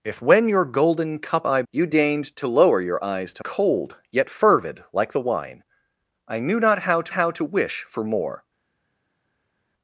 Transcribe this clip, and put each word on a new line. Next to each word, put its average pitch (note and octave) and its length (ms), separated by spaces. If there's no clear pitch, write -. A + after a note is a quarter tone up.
If, G#2+ 180
when F#3+ 260
your F#3+ 180
golden D#3 540
cup E3 280
I C3+ 260
you D#3+ 160
deigned D3 500
to C3+ 120
lower B2+ 320
your F2+ 220
eyes F#2+ 320
to - 100
cold, C3 560
yet - 180
fervid, A#2 540
like G#2 200
the C#3+ 80
wine, E2+ 420
I A2+ 140
knew E3+ 180
not G#3+ 220
how E3+ 220
to - 120
how E3+ 220
to E3 120
wish D#3+ 460
for A2+ 160
more. G2 400